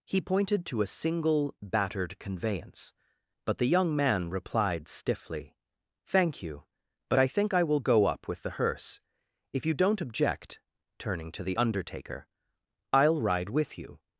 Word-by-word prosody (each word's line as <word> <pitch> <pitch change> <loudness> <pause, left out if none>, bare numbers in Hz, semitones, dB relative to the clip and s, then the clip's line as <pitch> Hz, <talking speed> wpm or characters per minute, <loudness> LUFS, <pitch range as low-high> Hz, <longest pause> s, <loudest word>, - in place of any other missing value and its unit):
He 190 - +1
pointed 195 0 +1
to 115 -4 -1
a 105 - +1
single 155 - +1
battered 100 -3 -2
conveyance, 95 -1 -3 0.5
but - - 0
the 125 - +2
young 175 +2 +3
man 105 -12 +2
replied 95 -2 -1
stiffly: - - -3 0.5
"Thank 175 - +2
you, 75 -4 -8 0.4
but 130 - +5
I 130 0 +7
think 205 +8 0
I 180 -1 +5
will 150 -2 +2
go 115 -5 +5
up - - -2
with - - -5
the - - -5
hearse. - - 0 0.5
If 135 +2 -3
you 160 - +3
don't 195 +7 +3
object," 115 - -2 0.4
turning 80 -1 -4
to 90 - -6
the 95 0 -3
undertaker, 110 -4 -2 0.7
"I'll 150 +4 +6
ride 90 +2 0
with 150 +3 -1
you." - - -12
130 Hz, 155 wpm, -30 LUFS, 95-160 Hz, 0.7 s, I